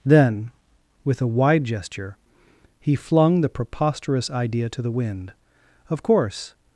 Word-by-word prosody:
Then, 120 -7 +5 0.5
with 135 -2 -1
a 125 - +1
wide 135 +6 +4
gesture, 100 -4 -8 0.6
he 145 -1 +1
flung 160 +5 +4
the 145 - +1
preposterous 130 +1 -3
idea 120 -1 -3
to 120 - -8
the 120 -1 -3
wind. 100 -6 -5 0.6
"Of 160 -2 -4
course. 190 - +1
125 Hz, 135 wpm, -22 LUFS, 115-150 Hz, 0.6 s, Then